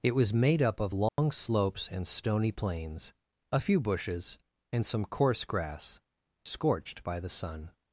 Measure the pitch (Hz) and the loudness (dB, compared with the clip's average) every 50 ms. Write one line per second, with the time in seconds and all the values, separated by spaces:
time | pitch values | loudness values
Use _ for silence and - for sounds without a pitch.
0 | - 123 120 135 120 101 110 117 123 139 165 156 135 113 107 - 107 98 98 95 | 0 2 2 4 2 4 4 4 4 4 4 4 2 2 2 0 -4 -2 0 0
1 | 104 110 _ - 151 151 - - - - 113 104 98 98 - - - - 95 92 | 0 0 _ 2 0 2 2 0 0 2 2 2 2 2 0 -4 -8 -6 -6 -6
2 | 92 - - - - 113 107 107 110 113 104 - 110 98 87 82 80 80 78 78 | -4 -2 -4 -2 0 0 2 2 2 0 0 -2 -4 -2 -2 -4 -6 -8 -6 -6
3 | - - _ _ _ _ _ _ _ _ - 135 - - 202 175 117 107 95 87 | -8 -8 _ _ _ _ _ _ _ _ -2 0 2 4 2 2 4 0 -2 -2
4 | - - 87 87 92 - - - _ _ _ _ _ _ - 117 110 - - 110 | -2 -4 -4 -2 -2 -4 -4 -6 _ _ _ _ _ _ -2 0 0 0 0 -2
5 | 104 - - - 143 131 117 - - - - 95 82 76 76 76 - - - - | -2 -4 2 2 4 4 4 0 -2 -2 -2 -4 -2 -4 -4 -2 -2 -2 -4 -4
6 | _ _ _ _ _ _ _ _ _ - - - - 156 117 80 - - - - | _ _ _ _ _ _ _ _ _ -6 -4 0 2 0 0 0 -2 -12 -14 -8
7 | - - 87 87 87 90 - - - 82 80 80 78 85 _ _ _ _ | -6 -6 -4 -4 -4 -4 -4 -4 -4 -6 -8 -10 -12 -12 _ _ _ _